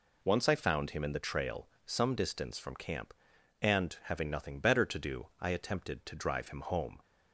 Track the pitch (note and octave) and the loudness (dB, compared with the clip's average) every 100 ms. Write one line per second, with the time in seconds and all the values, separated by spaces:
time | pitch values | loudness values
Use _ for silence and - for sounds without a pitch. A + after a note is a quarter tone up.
0 | _ _ - A2 - D3+ F#2 D2+ D2 - | _ _ 2 4 4 4 4 2 0 -2
1 | D2 C#2+ - D2+ B1+ A1+ - _ - - | -2 -2 -2 -2 -2 -6 -12 _ -6 0
2 | B2 A#2+ F2+ - B1+ - - C2 - D2 | 0 2 -2 -2 -6 -6 -8 -8 -6 -6
3 | G#1+ - _ _ _ _ G#2+ G2 F2 - | -8 -18 _ _ _ _ 4 4 2 -4
4 | - E2+ D2+ D2+ D2 C#2 G#2+ B2+ G2 - | -4 -2 0 -2 -4 2 4 6 4 0
5 | C#2+ B1+ - _ F2+ F2+ - F#2 - C#2 | -4 -6 -10 _ -2 -2 -2 -4 -4 -8
6 | - D2+ D#2 C2 - C#2+ - F2 C#2+ G1+ | -8 -4 -2 -2 -4 -10 -2 -2 -2 -8
7 | _ _ _ | _ _ _